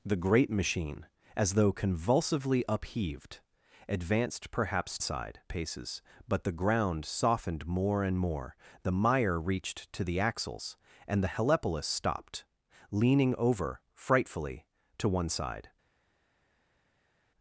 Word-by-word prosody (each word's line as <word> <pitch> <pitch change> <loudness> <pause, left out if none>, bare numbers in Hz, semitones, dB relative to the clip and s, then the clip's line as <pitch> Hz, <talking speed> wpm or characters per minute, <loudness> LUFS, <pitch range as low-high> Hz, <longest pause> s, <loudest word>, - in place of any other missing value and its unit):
The 105 +1 0
great 105 +9 +5
machine, 90 -7 -1 0.3
as 100 -3 +3
though 105 -1 +6
convulsively 125 - +2
upheaved, 105 -6 -4 0.5
advanced 105 +5 -1
perhaps - - -1
side - - -4
paces; 65 -7 -6 0.3
but - - 0
the 100 - 0
ground 95 -3 +1
softened 95 - 0
more 100 +3 +1
and 95 -1 0
more, 80 -7 -3 0.3
the 95 - 0
mire 105 -2 +4
reached 95 +3 -4
to - - -4
the 90 +2 -1
axles, - - -2 0.3
and 100 -1 +1
the 95 -3 -2
helepolis - - +2
stopped, - - -2 0.4
leaning 125 +4 +5
over 100 - 0
frightfully 70 -5 0 0.3
to 110 - +1
one 90 -3 0
side. 80 - -4
95 Hz, 115 wpm, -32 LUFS, 85-110 Hz, 0.5 s, though